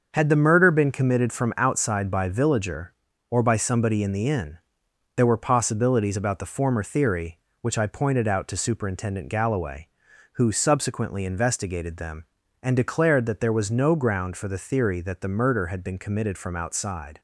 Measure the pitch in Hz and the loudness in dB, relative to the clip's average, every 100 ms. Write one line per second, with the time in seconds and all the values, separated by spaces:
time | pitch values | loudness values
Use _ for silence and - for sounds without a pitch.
0 | _ - 151 151 151 175 185 151 143 131 | _ 0 4 6 8 8 8 6 2 2
1 | 131 123 120 - 120 - 131 - - 104 | 2 4 2 0 -2 2 0 0 -2 -2
2 | 98 95 95 98 151 127 92 76 87 _ | 0 0 0 2 2 2 0 -8 -10 _
3 | _ _ _ 120 120 110 - 117 113 107 | _ _ _ 0 2 2 2 0 2 0
4 | 101 98 120 147 76 80 _ _ _ _ | 0 -2 -2 -2 -4 -12 _ _ _ _
5 | _ - 123 110 - 123 - 107 123 123 | _ 2 2 2 2 0 0 0 2 2
6 | 104 101 101 95 - - 135 117 98 147 | 2 -2 -4 -4 -8 -2 0 0 -2 0
7 | 135 87 85 - _ _ 117 113 107 - | 0 0 -6 -12 _ _ -4 -2 -4 -2
8 | 139 131 107 95 - 98 - 110 98 92 | 0 2 2 0 -2 -4 -4 -2 -4 -4
9 | 107 98 69 110 113 101 76 69 - _ | -6 -6 -4 -2 0 0 -4 -10 -18 _
10 | _ - _ - 120 101 - 147 - - | _ -20 _ 0 2 2 2 2 0 -6
11 | 113 98 95 92 123 - 98 90 85 85 | -6 -4 -6 -2 -2 -2 -4 -6 -6 -8
12 | 82 78 - _ _ _ 131 127 120 - | -10 -12 -16 _ _ _ 0 0 0 0
13 | 160 143 117 104 117 110 101 117 143 165 | 2 2 0 -2 0 0 0 0 2 2
14 | 123 98 90 - 101 95 - 135 113 90 | 0 0 -4 -8 -8 -8 -4 0 0 0
15 | 90 90 98 101 127 117 87 92 92 92 | -6 -6 -4 -2 0 0 -2 -6 -8 -8
16 | - 104 107 90 92 87 82 - 104 87 | -6 -4 -4 -4 -6 -6 -6 -6 -6 -8
17 | 73 76 | -12 -16